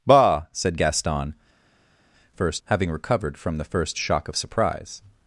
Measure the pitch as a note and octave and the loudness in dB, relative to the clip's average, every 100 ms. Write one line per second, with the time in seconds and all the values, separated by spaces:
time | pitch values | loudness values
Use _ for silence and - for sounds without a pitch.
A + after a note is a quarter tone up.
0 | - C#3 A2+ D#2 - - F#2 E2+ D#2+ - | 8 6 8 2 -2 -4 -4 0 0 0
1 | E2+ D2 C#2+ - _ _ _ _ _ _ | -2 -2 -4 -10 _ _ _ _ _ _
2 | _ _ _ - F2 - - G#2 F2+ D#2+ | _ _ _ -4 -4 -4 -2 0 0 -4
3 | - G2 D2+ C#2+ F2+ D#2 D2+ F#2+ D#2 - | -2 -2 -2 -6 -6 -6 -4 -4 -4 -6
4 | - D#2 - - - - G2 - F2 - | -2 -2 -2 -10 -6 -2 0 -2 -12 -18
5 | - _ | -20 _